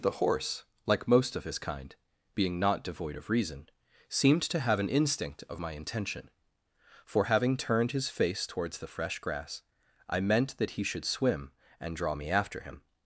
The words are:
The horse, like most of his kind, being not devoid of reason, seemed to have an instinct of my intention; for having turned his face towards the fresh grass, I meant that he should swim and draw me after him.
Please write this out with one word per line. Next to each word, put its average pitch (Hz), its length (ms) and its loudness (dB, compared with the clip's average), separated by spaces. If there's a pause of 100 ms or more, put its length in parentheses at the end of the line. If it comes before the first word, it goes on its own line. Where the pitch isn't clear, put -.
The 98 100 2
horse, - 520 -2 (240)
like 104 200 2
most 127 280 6
of 85 80 -4
his 80 160 -6
kind, 69 360 -6 (380)
being 90 260 0
not 98 240 2
devoid 80 320 -6
of 73 140 -10
reason, 80 400 -2 (400)
seemed 147 340 4
to - 160 -2
have 117 200 2
an 101 100 0
instinct 143 580 0
of 87 140 -8
my 82 140 -6
intention; - 580 -6 (760)
for 101 200 2
having 120 340 4
turned 117 360 2
his 135 160 -2
face 95 360 0
towards 85 320 -6
the - 100 -10
fresh - 320 -6
grass, 76 440 -8 (440)
I 92 140 0
meant 110 380 2
that 110 120 0
he 104 120 -4
should - 220 -4
swim 80 460 0 (300)
and 82 160 -6
draw 80 180 0
me 73 140 -6
after 101 320 0
him. 58 220 -14 (220)